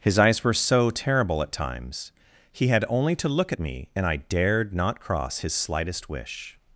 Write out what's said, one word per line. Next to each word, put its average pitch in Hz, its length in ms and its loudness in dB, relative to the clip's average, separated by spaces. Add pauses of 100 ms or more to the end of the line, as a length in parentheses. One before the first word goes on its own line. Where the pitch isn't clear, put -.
His 101 180 4
eyes 110 240 6
were 117 100 4
so 120 360 4
terrible 113 520 0
at 73 100 -4
times; 62 600 -8 (400)
he - 160 0
had 113 220 4
only 143 280 0
to 160 120 -2
look 165 240 0
at - 80 -4
me, 64 360 -6
and 92 120 0
I 78 100 0
dared 98 560 0
not 90 280 -2
cross 69 400 -4
his 80 140 -4
slightest 82 560 -4
wish. - 480 -10 (180)